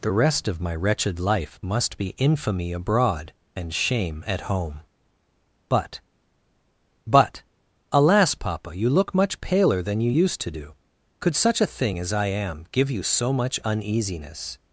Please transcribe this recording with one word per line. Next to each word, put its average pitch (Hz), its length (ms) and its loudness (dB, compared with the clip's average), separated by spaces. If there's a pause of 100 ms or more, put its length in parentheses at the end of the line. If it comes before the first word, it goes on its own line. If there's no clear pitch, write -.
The 90 100 0
rest 127 360 2
of 90 120 -2
my 85 160 -2
wretched 92 440 0
life 92 420 -2
must 101 340 -2
be 95 220 -4
infamy 95 560 0
abroad 90 600 0 (220)
and 85 160 -6
shame 82 540 -2
at 95 240 -4
home. 85 300 -2 (920)
But - 300 0 (1040)
But, 117 380 4 (480)
alas! 170 420 6
papa, 85 420 -6
you 107 140 0
look 170 240 0
much 190 280 0
paler 147 420 2
than 104 180 0
you 120 100 2
used 165 340 2
to 85 100 -6
do. 78 240 -10 (440)
Could 165 160 0
such 233 280 2
a 123 280 -2
thing 87 120 -2
as 90 120 -4
I 104 140 0
am 95 460 -4
give 135 180 2
you 101 140 -4
so - 280 0
much 127 320 -2
uneasiness? 101 960 -4 (160)